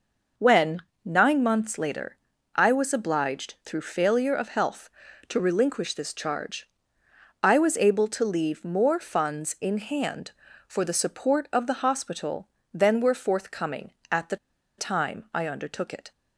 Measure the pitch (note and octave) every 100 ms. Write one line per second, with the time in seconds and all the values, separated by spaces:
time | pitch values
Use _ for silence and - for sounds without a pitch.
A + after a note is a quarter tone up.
0 | _ _ _ _ A#3 G#3 D#3 E3+ _ _
1 | F#3 E3+ B3 D4+ A#3 A3 A3 - D#3 C3
2 | - _ _ _ _ - F#3+ C4 C4+ C4+
3 | E3+ D3+ C3+ C3+ - - - D#3+ - -
4 | F3+ A#3+ C4 C#4 A3+ - E3 - - _
5 | - - - F3+ F3+ F3+ C4+ - E3+ -
6 | D3 - D#3 D3 - - - _ _ _
7 | _ _ - _ F#3 C4 E4 - G#3 G3+
8 | G#3+ - A3+ E3+ D#3 D3+ F3 F3+ B3+ E4+
9 | - F3 D3+ D3+ D#3 - D#3+ G#3 G#3 C#4+
10 | F#3 - - _ - - _ - F3 E3+
11 | F3 - C4 D4 C#4+ B3 A#3+ B3+ C4 C4
12 | - E3 D3+ D3+ - _ _ E3+ G3+ A3+
13 | B3 B3 - F#3+ - - D#3+ C3+ - _
14 | _ E3 - G3 _ _ _ _ - F#3
15 | C#3+ - - E3+ D#3+ C#3 D3 - F3+ -
16 | - _ _